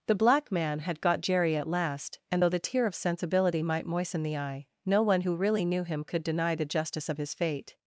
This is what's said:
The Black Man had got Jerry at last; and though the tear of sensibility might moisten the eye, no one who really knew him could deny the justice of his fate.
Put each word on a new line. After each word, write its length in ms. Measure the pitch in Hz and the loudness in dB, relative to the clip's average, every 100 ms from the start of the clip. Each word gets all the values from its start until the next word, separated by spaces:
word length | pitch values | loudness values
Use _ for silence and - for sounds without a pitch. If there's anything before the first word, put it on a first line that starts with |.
| - | 0
The 80 | |
Black 360 | 208 220 285 - | 4 6 4 2
Man 280 | 180 160 151 | -2 0 -2
had 200 | 160 160 | -4 0
got 220 | 175 170 | 0 0
Jerry 340 | 165 180 170 | 0 2 2
at 120 | 156 147 | 0 0
last; 520 | 175 165 143 - - _ | -2 -2 -4 -10 -14 _
and 120 | 180 | 2
though 80 | 175 | 2
the 120 | 175 | 2
tear 260 | - 254 226 | -2 0 0
of 80 | |
sensibility 680 | - 180 170 170 185 185 165 | 0 -2 -2 0 2 2 0
might 220 | 165 160 | 0 -2
moisten 380 | - 175 180 165 | -2 -4 -2 -4
the 140 | 156 151 | -2 -4
eye, 320 | 143 135 143 _ | -6 -8 -12 _
no 180 | 190 196 | 2 2
one 200 | 220 185 | 4 2
who 160 | 180 170 | 2 0
really 280 | 196 214 | 0 2
knew 200 | 175 180 | 0 0
him 200 | 170 151 | -2 -4
could 180 | 156 170 | -2 -4
deny 320 | 160 160 165 | -2 0 0
the 120 | 160 147 | -2 -2
justice 420 | 165 156 156 - | -2 -2 -6 -6
of 80 | 147 | -6
his 160 | 147 | -6
fate. 460 | - 165 147 - _ _ | -2 -2 -2 -8 _ _